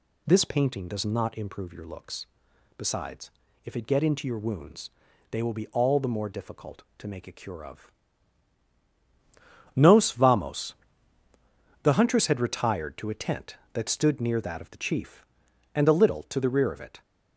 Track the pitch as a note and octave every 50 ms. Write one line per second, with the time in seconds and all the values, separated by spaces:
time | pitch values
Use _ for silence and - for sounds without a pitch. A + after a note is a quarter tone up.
0 | _ _ _ _ _ - E3+ F#3+ - - - D3 C#3+ B2+ - G#2 F2+ F2 G#2 G2+
1 | - G#2 G#2+ A#2 A2+ A2+ - A2 G#2 G2 - - F#2+ F2 E2 E2+ E2 E2 D#2+ C#2+
2 | _ - - - - _ _ _ _ _ _ _ _ _ _ - A#2 - - F#2+
3 | D#2 C2+ - - - - _ _ _ _ _ _ _ A#2 - B2 G#2+ - C#3 C#3
4 | D#3 D#3 D3+ - - C3 A#2+ G#2+ G#2 A2+ G#2+ E2 C#2+ C#2+ - - - - _ _
5 | _ _ _ _ _ _ - A2+ A#2 A#2 G#2+ A2 G#2+ - - A#2+ A#2+ C3 C#3+ C#3+
6 | C3 B2 A#2 G#2+ G#2+ G#2 G2+ G2+ - - G2+ - - D#2+ - - - _ _ -
7 | - G#2 G2 F#2 - F#2 - - - G2+ F2+ D#2+ D2+ C#2 C2+ - - - _ _
8 | _ _ _ _ _ _ _ _ _ _ _ _ _ _ _ _ _ _ _ _
9 | _ _ _ _ _ _ _ - - - - - - - _ C3 C#3+ E3 G#3 A3
10 | - - - A#2 C3 C3 B2 G#2 D#2 C2+ - - - - - _ _ _ _ _
11 | _ _ _ _ _ _ _ _ _ _ _ _ _ _ _ _ _ D3 C3+ D#3
12 | A#3 A#3 - A#3 - - D3 A#2+ A#2+ A2 - - - A#2 G#2+ F2 D#2 D2 C#2 -
13 | - G#2+ G#2+ _ - - B2+ - - - - - _ _ _ A#2+ G#2+ - - -
14 | - D3+ C#3+ - A#2+ A#2 A#2 A2+ G2+ F#2+ E2 E2 - - - - - - E3+ B2
15 | D2+ - - - - _ _ _ _ _ _ _ _ _ _ D3+ D3 D#3 D#3 E3+
16 | A3 - E2+ D2+ - _ - C3+ B2 B2+ B2 C#3 C3+ G#2 D2 B1+ - - - -
17 | _ _ _ _ _ _ _